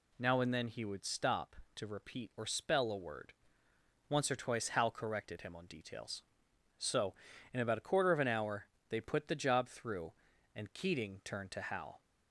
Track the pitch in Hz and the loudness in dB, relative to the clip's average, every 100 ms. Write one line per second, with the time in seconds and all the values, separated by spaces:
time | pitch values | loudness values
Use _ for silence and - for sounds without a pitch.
0 | _ - 123 127 123 123 117 123 107 98 | _ 0 4 4 4 2 0 -4 -4 -4
1 | - - 131 104 71 - - - 104 101 | -6 -2 0 0 -2 -12 -16 -10 -8 -8
2 | - 131 117 - 110 - - 151 117 101 | -8 -10 -10 -8 -4 -4 2 2 2 -2
3 | 82 69 - _ _ _ _ _ _ _ | -6 -10 -14 _ _ _ _ _ _ _
4 | _ 147 - 135 - 117 - 131 117 - | _ 0 2 -2 0 0 2 2 2 2
5 | 113 107 - 85 95 85 87 80 - 55 | -2 -4 -4 -10 -10 -12 -12 -14 -10 -12
6 | 58 - _ _ _ _ _ _ - 131 | -10 -12 _ _ _ _ _ _ 0 2
7 | 101 - - - - 127 117 110 - 190 | 0 -4 -20 -20 -6 0 2 0 4 4
8 | 185 156 131 113 107 104 - _ _ 113 | 6 6 4 2 0 -4 -8 _ _ -4
9 | - 151 - 156 135 127 123 - 120 95 | 0 -2 0 0 4 4 4 -6 -4 -4
10 | 82 - _ _ _ 113 107 - 190 151 | -6 -10 _ _ _ -10 -10 -2 0 2
11 | 104 95 - 101 98 101 - 95 71 - | 0 -6 -6 -6 -4 -6 -4 -6 -6 -14
12 | _ _ _ | _ _ _